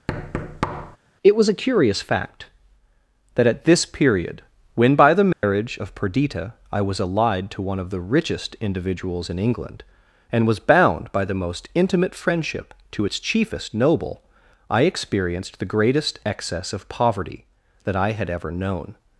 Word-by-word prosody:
It 395 +2 +8
was 220 0 +5
a 205 - -1
curious 225 - +3
fact, - - -4 0.9
that 120 -1 +4
at 115 - 0
this 165 0 +7
period, 105 - 0 0.3
when 120 +4 +5
by 145 -2 +9
the 205 - +5
marriage 105 - 0
of 105 -3 -10
Perdita 125 +4 -2 0.2
I 100 - -1
was 100 -1 -3
allied 95 0 0
to 100 - -7
one 95 0 -4
of 90 -1 -8
the 95 -2 -5
richest 145 - -1
individuals 95 -4 -5
in 90 0 -6
England, 115 +2 -3 0.5
and 115 -1 +3
was 110 -4 +1
bound - - +5
by 100 0 0
the 100 - -4
most 85 -2 -6
intimate 185 +1 +2
friendship 170 -4 -3 0.2
to - - -2
its - - -2
chiefest 225 -2 -2
noble, - - +1 0.5
I - - +3
experienced 90 -2 -1
the 105 -4 -7
greatest 125 +8 +1
excess - - -5
of - - -10
poverty 115 -6 -2 0.4
that 105 - -3
I 100 +3 +1
had 105 -4 -5
ever 85 -2 -6
known. 95 0 -6
105 Hz, 155 wpm, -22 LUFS, 95-145 Hz, 0.9 s, by